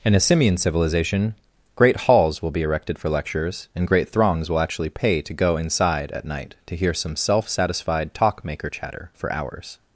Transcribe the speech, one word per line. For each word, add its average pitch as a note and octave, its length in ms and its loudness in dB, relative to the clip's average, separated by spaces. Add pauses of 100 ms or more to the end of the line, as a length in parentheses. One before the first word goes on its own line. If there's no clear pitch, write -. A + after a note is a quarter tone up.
In G#2 120 4
a G3 40 6
simian C3+ 380 4
civilization, E2+ 760 0 (400)
great B2 260 4
halls E2+ 400 4
will E2 80 -2
be D#2+ 140 -2
erected D#2 340 -2
for - 120 -4
lectures, D#2 680 -4
and F2 120 0
great F2+ 220 4
throngs E2+ 400 0
will E2 100 2
actually D#2+ 300 -2
pay F#2 320 0
to - 120 -12
go E2+ 240 2
inside E2 540 -2
at B1 140 -10
night C#2+ 300 -10 (100)
to F2+ 100 -8
hear E2+ 180 0
some D#2 220 -6
self G#2+ 320 0
satisfied E2 680 -2
talk - 280 0
maker D2+ 260 -8
chatter - 460 -12
for - 160 -6
hours. - 460 -8 (180)